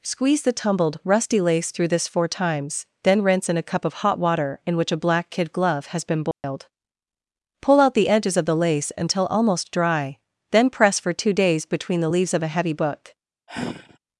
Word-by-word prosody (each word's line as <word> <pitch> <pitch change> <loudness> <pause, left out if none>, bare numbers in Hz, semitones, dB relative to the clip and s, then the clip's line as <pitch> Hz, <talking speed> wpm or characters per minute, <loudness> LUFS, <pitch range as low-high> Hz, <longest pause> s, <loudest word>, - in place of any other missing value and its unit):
Squeeze 285 +3 +1
the 250 -3 +1
tumbled 180 -9 -1
rusty 210 +2 +2
lace 170 -1 0
through 170 -1 -2
this 170 0 0
four 170 -1 -1
times, 155 -4 -3 0.2
then 190 +3 +4
rinse 190 -1 +1
in 175 - +1
a 165 - -2
cup 180 +2 -5
of 165 -3 -3
hot 205 -1 0
water 160 -5 -1
in 175 -1 -2
which 165 +1 -1
a 165 - -4
black 170 0 +1
kid 175 -4 -4
glove 170 -6 -1
has 170 -2 -6
been 160 -2 -2
boiled. 140 -4 -7 0.9
Pull 280 +1 +6
out 265 -3 +5
the 205 - +3
edges 205 -3 +2
of 170 - +2
the 165 -2 +1
lace 160 -3 0
until 185 +3 0
almost 205 -5 0
dry; 160 -5 -1 0.3
then 230 +5 +5
press 210 -6 +4
for 175 - -3
two 210 +4 0
days 170 -5 +2
between 170 +2 -3
the 160 -1 0
leaves 180 +1 0
of 170 -2 0
a 160 - -2
heavy 170 0 -2
book. 150 -2 -5
175 Hz, 205 wpm, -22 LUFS, 160-195 Hz, 0.9 s, Pull